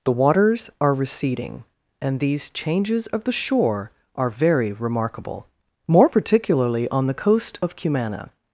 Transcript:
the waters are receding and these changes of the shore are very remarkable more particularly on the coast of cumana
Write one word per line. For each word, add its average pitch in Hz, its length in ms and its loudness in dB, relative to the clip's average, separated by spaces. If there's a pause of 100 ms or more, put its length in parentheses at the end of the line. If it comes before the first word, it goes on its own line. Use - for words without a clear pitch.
the 131 80 0
waters 175 680 2
are 143 140 2
receding 131 680 -4 (360)
and 135 200 -2
these 143 300 -2
changes 202 560 -2
of - 180 -6
the 254 80 -2
shore 113 580 -2 (240)
are 127 160 -2
very 123 420 2
remarkable 113 760 -4 (400)
more 180 200 8
particularly 135 840 2
on 131 180 0
the 135 80 -2
coast - 480 0
of 175 140 -6
cumana 123 560 -4 (200)